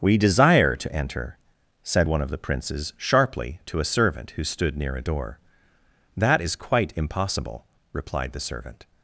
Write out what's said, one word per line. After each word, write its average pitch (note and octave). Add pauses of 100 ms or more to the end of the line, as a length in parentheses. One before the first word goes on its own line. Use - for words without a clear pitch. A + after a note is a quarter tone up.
'We G2+
desire G#2
to -
enter,' C2+ (460)
said E2+
one D#2
of C2
the C#2+
princes D2
sharply E2
to E2
a D2+
servant D2+
who -
stood D2+
near C#2
a B1+
door. C2+ (760)
'That A2+
is E2+
quite A2+
impossible,' D#2 (260)
replied C#2
the C#2+
servant. A#1+ (180)